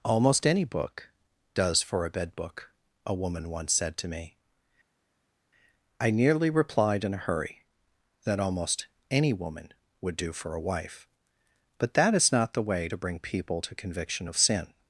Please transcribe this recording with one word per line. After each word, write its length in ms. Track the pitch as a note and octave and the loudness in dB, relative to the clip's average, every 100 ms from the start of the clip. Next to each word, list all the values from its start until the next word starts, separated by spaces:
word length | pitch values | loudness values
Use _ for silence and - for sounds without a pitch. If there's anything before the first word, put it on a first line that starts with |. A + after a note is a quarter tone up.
"Almost 440 | - A2+ C3 C3 D3+ | 2 4 6 6 4
any 160 | F#3 | 2
book 480 | D3 E2 - - - _ _ _ _ | 0 -2 -4 -8 -18 _ _ _ _
does 300 | - F#2 D#2+ | 0 2 2
for 220 | - F#2+ | 0 -2
a 40 | E2+ | -2
bed 260 | F#2 E2+ | -2 -4
book," 360 | - E2 - - _ _ _ | -6 -10 -10 -18 _ _ _
a 80 | - | -6
woman 360 | F#2+ F#2 E2+ E2 | -4 -2 -4 -6
once 220 | E2 D#2 | -6 -2
said 260 | - E2 D#2 | 0 0 -4
to 100 | F2 | -8
me. 280 | E2 E2 _ _ _ _ _ _ _ _ _ _ _ _ _ _ _ _ _ | -8 -10 _ _ _ _ _ _ _ _ _ _ _ _ _ _ _ _ _
I 100 | A#2 | 2
nearly 400 | A2 C3 D#3 D#3+ | 4 4 4 2
replied 540 | D#3 D3+ - G#2+ G2+ | 2 2 2 2 2
in 100 | G2+ | -2
a 100 | G2 | -4
hurry 420 | - E2 D2 - _ _ _ _ _ _ | -2 -2 -2 -10 _ _ _ _ _ _
that 160 | - G2+ | -2 0
almost 460 | F#2+ F#2 E2+ - - _ _ | 0 -2 -2 -4 -6 _ _
any 240 | C3+ D3+ | 2 2
woman 400 | G2+ E2+ D#2+ - _ _ _ | 0 -6 -10 -16 _ _ _
would 160 | F2+ D#2+ | -6 -4
do 160 | F2 | -6
for 220 | D#2 D#2+ | -6 -8
a 80 | E2 | -6
wife; 460 | E2+ F2 E2+ - - _ _ _ _ _ _ _ | -4 -4 -6 -16 -20 _ _ _ _ _ _ _
but 160 | B2 - | 2 4
that 180 | F#3 | 4
is 180 | G#3 - | 4 4
not 220 | B2 A2+ | 4 2
the 80 | - | 0
way 260 | G#2 F2+ | 0 0
to 140 | E2 F2+ | 0 -4
bring 200 | F2+ E2+ | -4 -6
people 440 | - F#2+ - E2+ | -4 -4 -2 -4
to 140 | - | -6
conviction 520 | - G2 F2 D#2 - E2+ | -8 -6 -6 -6 -6 -6
of 100 | - | 0
sin. 380 | - G#2 D#2+ _ | 2 2 -4 _